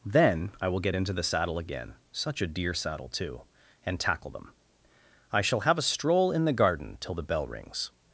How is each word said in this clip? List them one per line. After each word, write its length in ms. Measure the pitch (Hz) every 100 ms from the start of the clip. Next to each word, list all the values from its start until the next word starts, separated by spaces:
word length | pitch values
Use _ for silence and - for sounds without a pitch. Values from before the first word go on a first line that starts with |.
Then 460 | 104 131 151 82 90 -
I 80 | 92
will 120 | 92
get 160 | 95
into 200 | 92 95
the 100 | 90
saddle 340 | 87 82 87 82
again, 360 | 85 67 55 - _
such 300 | - - -
a 60 | 87
dear 260 | 85 87
saddle, 360 | 87 80 76 64
too, 320 | - 82 58 - _ _ _ -
and 140 | 90
tackle 320 | - 80 71
them. 200 | - - _ _ _ _ _ _ _ _
I 100 | 104
shall 200 | 101 113
have 160 | 120 170
a 60 |
stroll 480 | - - 147 180 185
in 140 | 160
the 80 | 160
garden 440 | 117 101 80 55 53
till 160 | - 85
the 80 |
bell 220 | 76 80
rings. 460 | 64 57 50 - - _ _